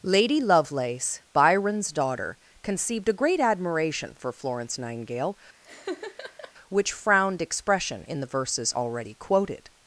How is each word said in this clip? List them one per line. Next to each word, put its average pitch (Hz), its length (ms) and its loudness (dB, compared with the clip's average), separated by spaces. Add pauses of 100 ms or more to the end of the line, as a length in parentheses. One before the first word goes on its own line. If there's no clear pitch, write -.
Lady 220 380 4
Lovelace, 139 800 2 (100)
Byron's 196 600 4
daughter, 127 460 -4 (240)
conceived 208 440 -2
a 226 60 2
great 311 260 2
admiration 175 760 0
for 127 160 -6
Florence 120 480 -6
Nightingale, 120 580 -6 (1300)
which 196 240 0
frowned 190 480 2
expression 170 640 -2
in 143 180 -6
the 131 60 -4
verses 131 480 -4
already 117 420 -4
quoted. - 560 -2 (160)